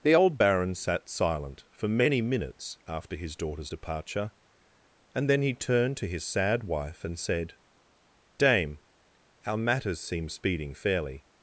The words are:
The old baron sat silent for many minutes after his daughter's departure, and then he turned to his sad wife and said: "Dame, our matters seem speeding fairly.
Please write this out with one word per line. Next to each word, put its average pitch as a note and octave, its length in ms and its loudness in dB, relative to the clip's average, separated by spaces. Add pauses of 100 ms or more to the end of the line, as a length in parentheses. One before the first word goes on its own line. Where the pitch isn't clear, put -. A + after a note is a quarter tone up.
The D#3 120 6
old E3 260 6
baron F#2 380 4
sat - 340 -2
silent D2+ 640 -2
for - 180 -4
many B2 320 4
minutes A2+ 680 -4
after D#2+ 300 -8
his D#2 180 -8
daughter's D2+ 360 -6
departure, E2+ 640 -6 (840)
and C#3 160 0
then C#3 120 4
he C#3 120 0
turned B2 440 0
to F#2+ 100 -4
his E2+ 180 -6
sad G#2+ 380 0
wife D2+ 400 -4
and E2+ 140 -6
said: E2+ 360 -4 (840)
"Dame, F#2 420 4 (680)
our G#2+ 120 -2
matters A2+ 420 0
seem E2 300 -4
speeding D2+ 440 -4
fairly. D2+ 520 -2 (160)